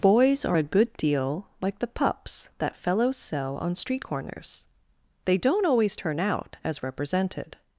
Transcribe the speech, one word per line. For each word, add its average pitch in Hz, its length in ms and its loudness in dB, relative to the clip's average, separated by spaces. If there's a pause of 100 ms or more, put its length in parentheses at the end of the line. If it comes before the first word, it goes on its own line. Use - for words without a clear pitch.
Boys 254 420 4
are 175 140 2
a 160 80 4
good 202 300 2
deal 147 560 -2 (120)
like 196 200 -2
the 240 60 -2
pups - 720 -4
that - 180 -4
fellows 233 400 0
sell 139 400 -4
on 175 180 -2
street 262 300 -4
corners - 640 -8 (580)
they 185 140 2
don't 359 260 2
always 233 320 2
turn 151 240 -4
out 180 440 -4
as 156 200 -4
represented. 147 720 -4 (220)